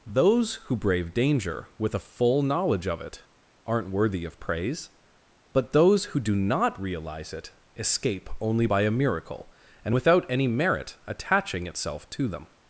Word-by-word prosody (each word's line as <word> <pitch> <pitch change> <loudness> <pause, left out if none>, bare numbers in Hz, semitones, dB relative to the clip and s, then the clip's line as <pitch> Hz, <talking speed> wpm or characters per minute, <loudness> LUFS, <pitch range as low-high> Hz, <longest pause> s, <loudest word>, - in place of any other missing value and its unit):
Those 205 - +3
who 130 - -4
brave 90 -5 -1
danger 120 - 0
with - - -2
a - - -1
full 125 +3 +1
knowledge 140 -10 0
of - - -3
it - - -13 0.4
aren't 115 -4 -2
worthy 95 -3 0
of 85 0 -13
praise, - - -4 0.6
but 135 -1 +1
those 190 +7 +6
who 145 - -2
do 105 -4 0
not 100 0 +1
realize 80 -5 -7
it - - -11 0.2
escape 95 - -1
only 110 +1 +1
by 100 -3 +3
a 105 0 +3
miracle, 125 -9 -2 0.3
and 110 +4 0
without 165 +6 +5
any 130 +1 +2
merit 115 0 0
attaching 90 -1 -1
itself 80 -3 -6
to - - -2
them. - - -10
110 Hz, 160 wpm, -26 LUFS, 95-135 Hz, 0.6 s, those